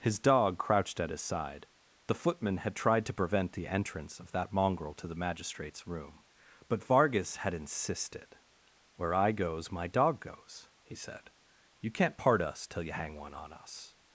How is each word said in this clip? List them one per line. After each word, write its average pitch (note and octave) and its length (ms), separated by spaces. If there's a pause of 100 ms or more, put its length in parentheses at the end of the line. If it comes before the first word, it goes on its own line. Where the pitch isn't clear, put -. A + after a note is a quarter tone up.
His G#2+ 160
dog A#2 400
crouched - 420
at E2 120
his D#2 100
side. C#2+ 460 (400)
The C#3 80
footman A2 420
had G2 180
tried A2+ 300
to - 80
prevent F#2 400
the F2+ 160
entrance F#2 500
of F2 140
that F2+ 180
mongrel F#2 440
to - 120
the E2 80
magistrate's E2+ 720
room, D#2 380 (460)
but A2+ 120
Vargas C3 540
had G2 160
insisted.' - 840 (560)
Where E2+ 180
I G2 200
goes E2+ 400
my E2+ 160
dog C3+ 320
goes,' - 500 (140)
he - 100
said.' - 380 (480)
You A2+ 100
can't - 300
part A2+ 240
us - 260
till F2 160
you D#2 80
hang D#2 240
one D2 180
on D2+ 200
us.' - 420 (180)